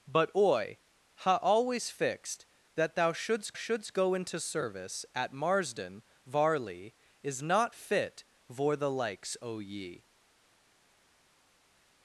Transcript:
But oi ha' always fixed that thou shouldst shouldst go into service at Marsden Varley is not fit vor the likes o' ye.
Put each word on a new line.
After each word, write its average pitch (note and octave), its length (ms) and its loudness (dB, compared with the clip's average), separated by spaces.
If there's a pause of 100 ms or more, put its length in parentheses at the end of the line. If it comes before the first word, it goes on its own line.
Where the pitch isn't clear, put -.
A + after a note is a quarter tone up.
But D#3+ 280 2
oi C#3+ 440 4 (380)
ha' F#3 240 4
always A#3+ 480 2
fixed - 560 -4 (300)
that D#3+ 200 0
thou E3+ 180 4
shouldst A3 400 -2
shouldst - 400 -4
go F#3+ 220 4
into F#3 260 -4
service G2 640 -6 (100)
at B2+ 180 -2
Marsden C3+ 720 -2 (240)
Varley B2+ 680 0 (280)
is C3+ 200 -6
not G3 320 2
fit - 520 -2 (240)
vor C#3+ 280 0
the C#3+ 140 0
likes A#2+ 520 -4
o' A#2 160 -6
ye. G2 480 -10 (2000)